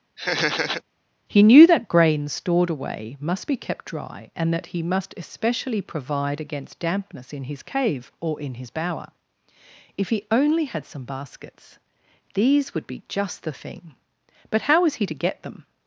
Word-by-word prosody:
He 205 - +6
knew 260 +10 +13
that 335 - +3
grain 155 -3 +4
stored 175 +3 0
away 135 -4 -7
must 175 +6 -4
be 280 -4 0
kept - - -7
dry - - -10
and 165 0 -1
that 165 - -4
he 175 - -5
must 185 +3 -3
especially 230 +4 -3
provide 145 -1 -4
against 145 -2 -9
dampness 170 -6 -5
in 140 -2 -8
his 140 +1 -8
cave 225 - -3
or 155 -3 -3
in 140 -3 -7
his 125 0 -11
bower. 165 +6 -5 0.9
If 195 - -2
he 215 -2 -2
only 300 +6 +3
had 155 - -7
some 135 -3 -11
baskets. 135 +1 -12 0.6
These 270 +7 +2
would 160 - -4
be 125 - -10
just 200 -1 -4
the 160 - -4
thing. 155 +1 -14 0.5
But 220 - +1
how 310 +4 +5
was 315 -5 +2
he 210 - -1
to 160 - -6
get - - -3
them? - - -13
170 Hz, 165 wpm, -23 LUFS, 145-220 Hz, 0.9 s, knew